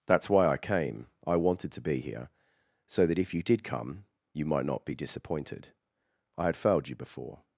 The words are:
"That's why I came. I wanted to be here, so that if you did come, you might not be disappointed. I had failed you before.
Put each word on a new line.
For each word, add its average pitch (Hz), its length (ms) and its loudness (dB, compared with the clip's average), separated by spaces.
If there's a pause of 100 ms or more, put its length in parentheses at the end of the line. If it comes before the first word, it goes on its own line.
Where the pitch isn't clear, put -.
"That's - 240 4
why 95 180 6
I 69 100 2
came. 67 500 -4 (180)
I 85 100 0
wanted 87 380 0
to - 80 -12
be 73 180 -2
here, 62 320 -8 (580)
so - 200 4
that 82 120 2
if 90 160 -2
you 85 80 0
did 117 200 2
come, 65 420 -8 (280)
you 76 120 -4
might 73 200 0
not 69 200 -4
be 71 100 -6
disappointed. - 800 -8 (640)
I 85 80 -2
had 85 120 2
failed 78 320 2
you 65 60 -10
before. - 480 -14 (140)